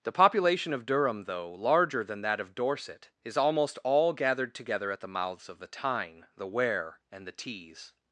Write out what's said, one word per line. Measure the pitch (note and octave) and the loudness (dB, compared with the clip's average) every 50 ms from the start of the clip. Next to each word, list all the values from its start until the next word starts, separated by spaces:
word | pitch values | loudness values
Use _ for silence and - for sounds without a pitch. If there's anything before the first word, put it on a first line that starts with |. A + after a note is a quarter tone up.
| _ | _
The | A#2+ | -4
population | - - F#3 G3+ - G#3 F3+ F3 F3+ F3+ - E3+ D3 | 6 6 6 8 8 4 4 4 2 2 0 -4 -4
of | B2+ A#2 | -4 0
Durham, | A#2+ C3+ C#3+ C#3+ B2+ A2 G#2 G2 | 0 2 2 2 0 0 -2 -6
though | G2 F#2 F2+ F2 F2 F2 | -6 -6 -6 -6 -8 -10
larger | F#2 G#2 A#2+ D3+ E3+ F3+ D#3 C#3 B2 G#2+ | -2 2 4 4 4 4 2 0 -4 -2
than | F#2+ G#2+ G#2 | -4 -6 -4
that | G2+ G#2+ G#2+ G#2 | -2 -2 -2 -2
of | G2 F#2 F#2+ | -4 -10 _
Dorset, | - A#2+ C3 C#3+ C#3 - - E2 - - - _ _ _ | -2 -2 -2 -2 -4 -6 -14 -16 -16 -20 -20 _ _ _
is | A#2 G#2+ | -2 0
almost | D3 C3+ D3+ D#3 D#3 D3 C#3 - - | 2 2 4 4 2 0 0 -2 -6
all | - B2+ C#3 D3 D#3+ E3+ | -2 4 4 4 4 4
gathered | D#3+ - C#3+ C3 C3 C3 C3 A#2+ _ | 2 2 0 0 2 0 -2 -4 _
together | - B2 A2+ G#2+ G2 G2+ G2 | -12 -6 -4 -2 -2 -2 -4
at | G2 - | -4 -6
the | - | -8
mouths | F#2+ F#2+ F#2 F2+ F#2 F#2 F2+ - - | -6 -4 -4 -4 -4 -6 -10 -14 -16
of | F2+ | -14
the | F2 F2+ | -14 -16
Tyne, | - - - - C3+ B2+ A2+ F#2+ E2+ D#2+ E2 - _ _ | -16 -12 -6 -4 -2 -2 -2 -4 -8 -12 -20 -20 _ _
the | - G2 | -12 -10
Wear, | F#2+ G2 A#2+ B2+ A#2+ G#2+ F#2 E2 D#2+ D#2 _ _ _ | -4 -2 0 0 2 0 -2 -4 -6 -12 _ _ _
and | G2+ F#2+ G2 | -18 -14 -14
the | F2+ | -14
Tees. | - - - C3 A2+ F#2+ E2+ D#2+ D#2+ - - - _ _ _ _ | -14 -12 -12 -10 -10 -12 -14 -18 -18 -20 -20 -20 _ _ _ _